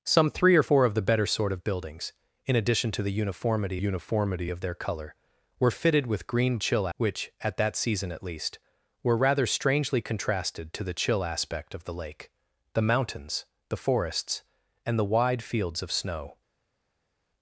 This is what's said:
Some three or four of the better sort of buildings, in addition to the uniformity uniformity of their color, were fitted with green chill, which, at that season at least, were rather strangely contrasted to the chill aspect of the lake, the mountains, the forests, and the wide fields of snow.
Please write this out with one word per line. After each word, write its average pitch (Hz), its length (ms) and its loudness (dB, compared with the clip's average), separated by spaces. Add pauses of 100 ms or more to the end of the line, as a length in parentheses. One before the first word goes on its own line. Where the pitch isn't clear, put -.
Some 156 280 4
three 185 240 6
or 156 80 8
four 139 240 6
of 107 100 2
the 107 60 2
better 107 260 2
sort 101 240 0
of 92 140 -4
buildings, 82 480 -4 (320)
in 131 100 0
addition 113 380 2
to 107 100 -2
the 101 80 0
uniformity 101 680 -2
uniformity 95 760 0
of 87 100 -6
their 90 140 -4
color, 78 420 -6 (440)
were 123 100 6
fitted 151 360 2
with 110 200 -2
green 123 320 0
chill, 101 380 0
which, - 360 -2 (100)
at 104 160 -4
that 107 180 0
season 98 360 -2
at 85 120 -10
least, 85 340 -6 (460)
were 117 140 2
rather 135 280 2
strangely 135 560 0
contrasted 95 720 -4
to - 100 -6
the 92 100 -4
chill 98 320 0
aspect 80 500 -6
of 85 80 -10
the 87 100 -8
lake, 82 380 -10 (420)
the 113 80 2
mountains, 110 640 -2 (220)
the 107 100 -2
forests, - 680 -2 (420)
and 120 120 0
the 107 80 2
wide 117 380 2
fields 95 400 -2
of 85 80 -8
snow. 80 440 -6 (1080)